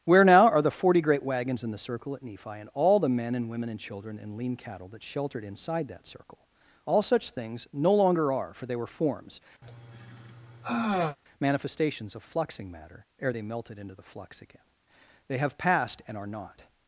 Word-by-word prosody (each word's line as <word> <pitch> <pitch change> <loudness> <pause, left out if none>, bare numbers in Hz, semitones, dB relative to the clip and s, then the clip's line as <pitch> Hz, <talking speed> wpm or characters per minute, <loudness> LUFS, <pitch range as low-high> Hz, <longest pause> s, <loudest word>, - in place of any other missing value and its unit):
Where, 185 +3 +9
now, 185 +4 +11
are 150 -10 +5
the 150 - +3
forty 180 -2 +4
great 150 -3 +2
wagons 125 -2 -3
in 115 - -5
the 105 - -7
circle 120 +5 -8
at 130 - -18
Nephi, 105 -2 -13
and 105 0 -17
all 180 +9 +5
the - - +1
men 120 -1 -1
and 120 -2 -4
women 115 0 -6
and 110 -1 -9
children 105 +2 -11
and 105 0 -13
lean 125 +2 -5
cattle 115 -7 -14
that 110 +2 -18
sheltered 140 -5 -6
inside 150 +10 -6
that - - -17
circle? - - -19 0.4
All 210 +3 +3
such 240 +2 +1
things 120 -1 -10
no 160 +7 +3
longer 180 -8 +4
are, 135 - -4
for - - -13
they 125 -1 -5
were 115 -1 -6
forms, - - -4 2.0
manifestations 140 -5 -2
of - - -15
fluxing 155 - -6
matter 85 +1 -19
ere 130 -3 -2
they 115 - -8
melted 115 0 -10
into 100 -2 -14
the 105 - -22
flux - - -16
again. - - -25 0.7
They 135 -2 -4
have 145 +1 -2
passed 170 -11 +1
and 105 - -11
are 100 - -10
not. 105 +1 -13
125 Hz, 195 wpm, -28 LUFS, 110-150 Hz, 2.0 s, now